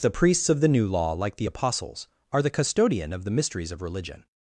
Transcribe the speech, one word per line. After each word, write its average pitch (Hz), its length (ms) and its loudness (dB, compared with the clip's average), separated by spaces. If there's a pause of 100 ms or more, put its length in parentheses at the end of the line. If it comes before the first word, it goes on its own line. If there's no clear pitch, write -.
The 123 80 2
Priests 175 400 2
of 147 120 4
the 156 60 6
New 123 200 4
Law, 85 260 0
like 98 220 -4
the 110 100 -4
Apostles, - 640 -6 (220)
are 139 100 2
the 143 100 0
custodian 139 640 0
of 92 120 -8
the 104 80 -2
mysteries 90 400 -2
of 87 100 -10
religion. 85 420 -8 (280)